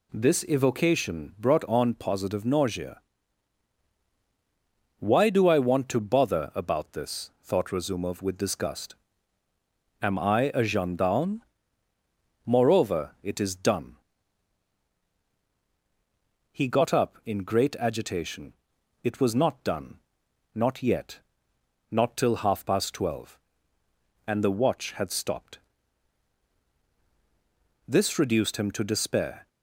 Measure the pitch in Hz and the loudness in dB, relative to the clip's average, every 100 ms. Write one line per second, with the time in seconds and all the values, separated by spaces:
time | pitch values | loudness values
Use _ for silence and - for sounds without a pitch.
0 | _ 110 123 175 - 143 131 131 170 165 | _ 0 0 0 -2 2 2 2 0 0
1 | - 82 71 104 117 160 - 120 120 113 | -2 -8 -10 -4 2 2 2 2 2 0
2 | - 98 95 104 113 147 131 92 67 - | -4 -4 -4 -4 -2 0 0 -2 -10 -14
3 | _ _ _ _ _ _ _ _ _ _ | _ _ _ _ _ _ _ _ _ _
4 | _ _ _ _ _ _ _ _ _ _ | _ _ _ _ _ _ _ _ _ _
5 | 101 139 220 196 180 156 123 135 131 120 | 2 4 4 6 6 6 4 2 0 -4
6 | 104 131 123 87 71 101 90 78 - 80 | 2 2 4 0 -2 -6 -4 -4 -4 -10
7 | 71 - - _ - 95 - 95 87 90 | -10 -12 -14 _ -4 -2 -2 -4 -4 -4
8 | 90 90 95 92 98 - 82 67 - - | -4 -4 -6 -4 -6 -4 -6 -8 -16 -20
9 | _ _ _ _ _ _ _ _ _ _ | _ _ _ _ _ _ _ _ _ _
10 | 104 95 95 107 139 135 110 101 90 90 | -2 0 0 2 0 0 0 -2 -2 -2
11 | 92 110 180 220 _ _ _ _ _ _ | 0 0 -2 -6 _ _ _ _ _ _
12 | _ _ _ _ - 123 127 190 117 85 | _ _ _ _ 2 4 6 6 4 0
13 | 73 _ 95 101 98 92 120 95 64 71 | -4 _ -10 -4 -4 0 0 0 -6 -20
14 | _ _ _ _ _ _ _ _ _ _ | _ _ _ _ _ _ _ _ _ _
15 | _ _ _ _ _ _ _ _ _ _ | _ _ _ _ _ _ _ _ _ _
16 | _ _ _ _ _ - 135 - 165 156 | _ _ _ _ _ -4 0 2 2 2
17 | 98 - - 104 92 113 143 - 117 110 | 0 -4 -8 -8 0 2 2 0 -4 -4
18 | 104 92 78 - 69 _ _ _ _ _ | -6 -6 -6 -12 -16 _ _ _ _ _
19 | 123 - 127 113 160 - - 80 64 - | -6 0 2 2 0 0 -4 -4 -8 -20
20 | _ _ _ _ _ 107 120 - 123 85 | _ _ _ _ _ -2 -2 0 -2 -2
21 | - - _ _ _ _ _ _ _ 110 | -4 -20 _ _ _ _ _ _ _ 0
22 | 120 - 123 107 107 95 - 98 - - | 0 0 0 2 0 -2 -2 -2 -4 -6
23 | 92 64 60 - _ _ _ _ _ _ | -6 -6 -14 -20 _ _ _ _ _ _
24 | _ _ - 104 104 98 127 - - - | _ _ -6 0 0 2 0 0 -10 -6
25 | 98 - - 64 _ - _ _ _ _ | -6 -4 -6 -8 _ -20 _ _ _ _
26 | _ _ _ _ _ _ _ _ _ _ | _ _ _ _ _ _ _ _ _ _
27 | _ _ _ _ _ _ _ _ - 143 | _ _ _ _ _ _ _ _ 0 0
28 | 208 - 135 113 101 - 104 - 104 107 | 2 0 2 2 2 -2 -4 -4 -4 -2
29 | - 107 76 - - _ | -2 -2 -2 -8 -20 _